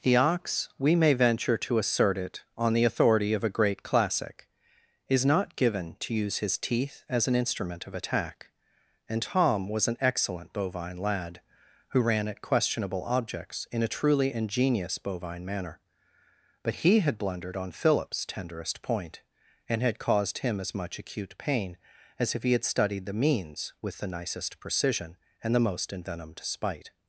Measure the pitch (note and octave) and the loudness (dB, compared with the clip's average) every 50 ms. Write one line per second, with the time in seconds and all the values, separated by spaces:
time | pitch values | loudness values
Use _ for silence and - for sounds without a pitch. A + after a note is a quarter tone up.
0 | - C3 B2 B2 C3 D#3 F3 F3+ _ - - - - - _ - C3+ D3 E3+ E3+ | 6 6 6 6 6 4 2 0 _ -6 -6 -6 -6 -8 _ 0 2 4 4 6
1 | E3 D#3 C3+ B2 B2+ A#2+ A#2 A2 - - A#2 G#2+ - - B2 A2+ G2+ - - - | 6 6 6 6 6 4 4 2 2 0 0 0 0 0 0 0 0 0 2 2
2 | A#2 G2+ F#2 F#2+ F#2 F2+ - - _ _ _ - A#2 A2+ A2+ A#2 A#2+ A#2 - - | 4 2 2 0 -4 -6 -8 -14 _ _ _ 0 0 2 4 4 2 2 4 4
3 | D3 A#2+ A2 G#2+ G#2 G#2 G#2+ G2+ A2 G#2+ F#2+ - A2 G2+ G2+ - _ - - A#2 | 4 6 6 4 2 0 0 0 0 -2 2 2 2 2 2 -2 _ 0 2 2
4 | G#2+ F#2+ - - - - - - _ _ _ _ _ _ _ _ _ _ _ _ | 2 2 -2 -4 -6 -8 -12 -16 _ _ _ _ _ _ _ _ _ _ _ _
5 | _ _ C3+ B2+ B2+ C#3 D3 F3 G3+ - - - C3 A#2 G#2 G2 E2+ E2 E2+ _ | _ _ 2 4 4 4 4 4 2 -2 -2 2 2 2 2 0 -4 -6 -8 _
6 | - - A#2 A2 G#2 G2+ - - A2 F#2+ - - - - A#2+ A#2 C3+ C#3 - - | -6 -4 -2 -2 -2 -2 -2 -2 -2 -2 -2 -4 -2 -2 0 -2 -2 -4 -8 -18
7 | _ - C3 A#2+ - C3 B2 B2 A#2+ - - - G2+ F2 F2 E2+ - G#2 F#2+ F#2 | _ -2 -2 0 2 2 2 2 2 0 -2 -4 -4 -6 -6 -8 -10 -8 -8 -8
8 | - - - A2 F2 D#2+ - _ - _ _ _ _ _ _ _ _ _ _ _ | -4 -2 -2 -2 -2 -4 -10 _ -20 _ _ _ _ _ _ _ _ _ _ _
9 | _ _ A2 A2+ - - - F#3 F3 C#3+ A2+ G2 F#2+ G2+ G#2+ A2 - - A#2+ - | _ _ -4 -4 -4 0 2 2 4 4 4 2 -2 -2 -2 0 0 -2 -2 0
10 | C3+ B2+ - - - - F#2+ E2+ F2 - - G#2+ G2 F#2 F2+ F2+ E2+ F2+ F2+ F2+ | 0 0 0 0 -4 -4 -4 -8 -10 -8 -4 -4 -4 -2 -4 -6 -6 -6 -6 -4
11 | F#2+ G#2 G2+ F#2+ F2 E2+ F2 - _ _ _ _ _ _ _ _ _ _ - C3 | -2 -2 -2 -2 -4 -8 -10 -14 _ _ _ _ _ _ _ _ _ _ 0 2
12 | A2+ A#2 A2 G#2+ G#2 G#2+ G2+ - - - C3 A#2+ - - - A#2 G#2 F#2 G2 F#2 | 2 2 2 0 0 -2 -6 -8 -2 0 2 2 2 0 -2 -4 -2 -2 -2 -4
13 | - A2 B2 B2+ A#2 - - E2+ F2 _ - - - _ - A#2 A#2 A2 - - | -2 -2 -2 -2 -2 -4 -8 -10 -10 _ -12 -12 -10 _ -2 -2 -2 -2 -2 0
14 | - D3 D3 C#3 C3+ C3+ - A#2 A2 G2+ - A#2+ B2+ C3+ B2 G2+ F2 E2+ - - | 2 2 2 2 2 0 0 -2 -4 -2 0 2 2 2 2 0 0 -4 -8 -6
15 | _ G2+ F#2+ F2 F2+ E2+ E2+ F2 F2+ F#2+ G2+ G2+ F#2 D#2+ D#2 _ _ _ _ _ | _ -6 -6 -4 -6 -8 -8 -8 -6 -6 -4 -4 -4 -6 -8 _ _ _ _ _
16 | _ _ _ _ _ _ _ _ _ _ _ _ _ A2+ G#2+ - - E3+ G#3+ A3 | _ _ _ _ _ _ _ _ _ _ _ _ _ -4 -4 4 4 6 6 6
17 | E3+ D#3 A#2 G#2 G#2 F#2+ F#2 F2+ F2 F#2 F#2 F#2+ F#2 F#2 - - - D#3 D3+ G2+ | 4 2 0 0 -2 -2 -2 -4 -6 -6 -6 -4 -6 -6 -8 2 4 4 4 4
18 | D#2 _ - - - - - - F#2 E2+ E2+ E2 E2 - - - - - A#2+ G#2 | 2 _ -8 -8 -8 -8 -8 -8 -8 -6 -8 -8 -6 -8 -8 -6 -2 -2 -2 -2
19 | F2 D#2+ - - _ _ _ _ _ _ _ _ _ - A#2 A2 B2 B2 G#2+ - | -2 -8 -12 -18 _ _ _ _ _ _ _ _ _ -4 -2 0 0 0 0 0
20 | - - A2 G#2 G2+ - - - - B2 G#2+ G2 F#2+ - - G2+ F2+ F2 - - | 0 2 2 2 2 0 -4 -4 -2 -2 -2 -2 -4 -4 -4 -6 -6 -6 -8 -12
21 | - - - G#2+ G2 - - - - D3 C#3+ A#2+ G2 F2+ F2 _ _ - _ - | -12 -10 -8 -8 -8 -8 -12 -8 -4 -2 0 0 -2 -4 -8 _ _ -20 _ -20
22 | - _ _ - B2+ - - A#2 A#2+ B2+ B2 A#2 - - - - A2 G2+ G2+ G2 | -20 _ _ -2 -2 -2 0 -2 2 2 2 2 2 0 0 2 2 2 0 -4
23 | F#2 G2 G2 G#2+ C3 D#3 D3 G#2 F2 D#2 D2 - - - _ _ - G2+ - - | -4 -4 -2 0 2 2 2 0 -2 -6 -10 -12 -12 -12 _ _ -8 -8 -6 -4
24 | G#2+ F#2+ F2+ E2+ F2 - - F#2 - - - _ - G2+ - - - C#3 A#2 - | -6 -6 -4 -6 -8 -8 -8 -8 -8 -10 -12 _ -10 -6 -2 0 0 0 0 -2
25 | F2 E2 E2+ _ _ _ _ _ - A2+ A#2 B2 A#2 G#2 F2+ E2+ - - G2 F#2 | -6 -8 -12 _ _ _ _ _ -2 2 2 4 4 2 0 -2 -6 -6 -8 -8
26 | E2+ F#2 E2+ E2+ D#2+ D#2 D#2 - - - - _ - G2+ E2+ D2+ D#2 - _ _ | -6 -8 -8 -8 -10 -12 -14 -12 -10 -10 -6 _ -4 -4 -4 -6 -12 -20 _ _
27 | _ | _